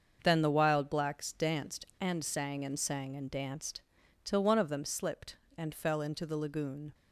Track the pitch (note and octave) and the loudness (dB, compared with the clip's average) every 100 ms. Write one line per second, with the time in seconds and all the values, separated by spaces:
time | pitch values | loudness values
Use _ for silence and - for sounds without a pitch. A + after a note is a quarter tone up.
0 | _ _ F3+ E3 D#3 D3 D3+ D3 C#3+ D3+ | _ _ 4 6 6 6 6 6 2 0
1 | C#3+ D3+ - - D#3+ D#3+ - - - _ | 0 -4 -10 -2 0 0 -4 -10 -14 _
2 | F#3 F3 C#3+ D3+ C#3+ C#3+ C#3 C#3+ - C#3+ | -2 -2 -2 -2 -2 -4 -4 -4 -2 -2
3 | C3+ C#3 C3 C#3 C3+ C#3 - - _ _ | -4 -6 -6 -4 -4 -6 -8 -12 _ _
4 | _ _ - G3+ G3+ A3+ D#3 C#3+ D3 - | _ _ 0 2 4 4 2 -2 -4 -4
5 | F3 - - - _ - D#3+ - D#3+ D#3 | -4 -4 -12 -18 _ -8 -8 -2 0 0
6 | D3 D3+ D#3+ D#3 D3+ D3+ C#3+ C#3+ D3+ - | -2 -4 -4 -2 -2 -2 -4 -6 -12 -14
7 | _ | _